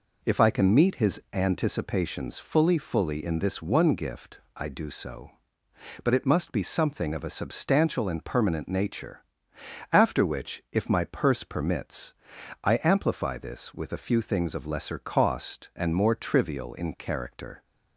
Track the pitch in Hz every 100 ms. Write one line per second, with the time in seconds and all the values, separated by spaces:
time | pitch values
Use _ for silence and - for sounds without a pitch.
0 | _ _ - - 113 - 95 113 185 -
1 | 107 - _ 98 95 92 110 - - 101
2 | 85 - 64 - - 160 165 165 - 113
3 | 82 76 85 82 95 - 80 131 175 104
4 | 76 58 - - _ - 76 69 78 -
5 | - 58 62 _ _ _ _ _ - -
6 | - 127 131 170 - 110 - - 156 -
7 | 78 78 73 - 71 - - 139 160 -
8 | 101 82 - 123 104 80 - 92 101 -
9 | 58 - _ _ _ - - - - 170
10 | 220 - 90 71 - - _ 113 - 92
11 | 87 - 139 127 - - 78 80 - -
12 | - _ - - - - 98 117 160 196
13 | - - 71 62 62 58 - - 78 85
14 | - 117 - 95 85 78 73 76 - 78
15 | - - 107 62 - - - - 85 85
16 | 107 113 - 143 82 69 62 60 87 -
17 | - 71 62 - 58 - _ _ _